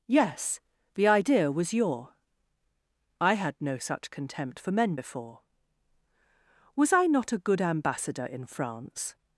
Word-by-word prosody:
"Yes, 285 Hz, +5 st, +2 dB, 0.4 s
the 205 Hz, +1 st, +4 dB
idea 210 Hz, -, +5 dB
was 170 Hz, +5 st, -2 dB
your. 175 Hz, -, -1 dB, 1.0 s
I 180 Hz, +5 st, +5 dB
had 155 Hz, -9 st, -3 dB
no 140 Hz, -3 st, -3 dB
such 120 Hz, -, -6 dB
contempt 140 Hz, -2 st, -8 dB
for 185 Hz, -, -5 dB
men 220 Hz, -3 st, +2 dB
before." 125 Hz, -4 st, -10 dB, 1.3 s
"Was 295 Hz, +4 st, +4 dB
I 360 Hz, -1 st, +7 dB
not 265 Hz, -6 st, +2 dB
a 225 Hz, -, +1 dB
good 195 Hz, +1 st, +1 dB
ambassador 150 Hz, -7 st, -1 dB
in 125 Hz, 0 st, -10 dB
France?" 120 Hz, -4 st, -7 dB
170 Hz, 135 wpm, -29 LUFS, 135-220 Hz, 1.3 s, I